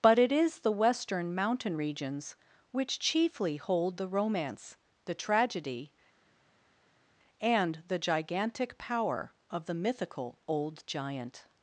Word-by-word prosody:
But 225 0 +10
it 245 +2 +7
is 320 +3 +4
the 220 - +3
western 215 -5 +2
mountain 210 -1 0
regions 145 -2 -4 0.3
which 265 0 -1
chiefly 320 - +2
hold 180 +3 0
the 190 - -3
romance, 195 -6 -2 0.3
the 175 - -4
tragedy, 175 - +1 1.5
and 190 -8 +3
the 185 -1 0
gigantic 180 - -1
power 235 -2 -2 0.2
of 170 -1 -5
the 175 - -4
mythical 175 - -3
old 155 0 -2
giant. 135 -4 -6
185 Hz, 120 wpm, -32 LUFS, 155-230 Hz, 1.5 s, But